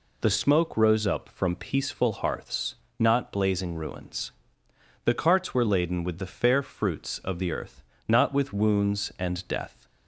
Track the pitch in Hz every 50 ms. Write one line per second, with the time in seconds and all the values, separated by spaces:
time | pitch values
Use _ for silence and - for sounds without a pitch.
0 | _ _ _ _ - 107 - - - 143 143 160 170 160 - 110 110 110 110 110
1 | 107 101 80 71 - - _ - 95 90 87 - - - - 135 131 - - -
2 | 127 113 104 - - 78 67 - - - - - - - - _ _ _ _ _
3 | 113 113 113 123 - - - 101 98 98 95 87 92 87 85 80 78 73 - -
4 | - - - - - - _ _ _ _ _ _ _ _ _ _ _ _ _ _
5 | _ - 120 - - 165 185 185 180 - - 131 120 107 101 90 87 85 90 87
6 | 85 90 82 85 95 - - - - 123 127 139 131 - - - 110 95 80 -
7 | - - - - - - 92 87 92 87 78 62 - - - - - _ _ _
8 | _ - 113 120 139 - - 143 139 - 101 101 107 107 104 101 101 101 101 98
9 | - - - - 92 90 90 87 - _ - 50 50 - _ _ _ _ _ _
10 | _